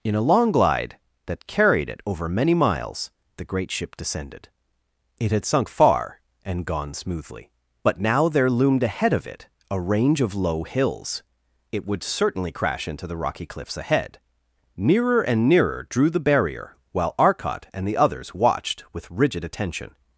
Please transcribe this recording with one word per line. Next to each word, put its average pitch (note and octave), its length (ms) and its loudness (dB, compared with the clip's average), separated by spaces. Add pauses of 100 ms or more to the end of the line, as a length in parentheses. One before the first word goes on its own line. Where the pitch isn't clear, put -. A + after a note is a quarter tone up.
In G#2+ 120 -2
a A2 120 2
long A3 240 4
glide D2+ 440 2 (320)
that - 180 -8
carried C#3 420 2
it - 200 -12
over E2+ 200 -4
many B2+ 280 2
miles, D#2+ 560 0 (260)
the F#2 80 -10
great F#2 240 -4
ship - 260 -8
descended. - 540 -10 (720)
It G#2+ 120 0
had G#2+ 140 0
sunk C3 240 0
far, D2 540 2 (240)
and F2 200 -4
gone D2 280 -4
smoothly, D2+ 580 -10 (320)
but - 160 0
now A#2+ 300 2
there C#3 200 2
loomed C3 360 2
ahead G3 280 0
of - 140 -2
it - 200 -16 (220)
a G2 120 -4
range A2+ 400 2
of G2+ 140 0
low E2 280 -2
hills! F2 600 -4 (500)
It G#2 120 -4
would G2 200 -4
certainly F#2 480 -2
crash D2 340 -2
into D#2+ 220 -8
the E2+ 80 -6
rocky D#2 280 -6
cliffs - 320 -12
ahead! - 420 -4 (580)
Nearer A3+ 440 2
and A#2 280 2
nearer F2 400 2
drew C#3 200 2
the E3 140 -2
barrier F#2+ 540 0 (160)
while E2+ 260 0
Arcot D#3+ 540 0
and F#2+ 120 -6
the G#2 120 -2
others C#2 360 0
watched - 520 0 (100)
with - 160 -10
rigid F2+ 320 0
attention. - 540 -6 (220)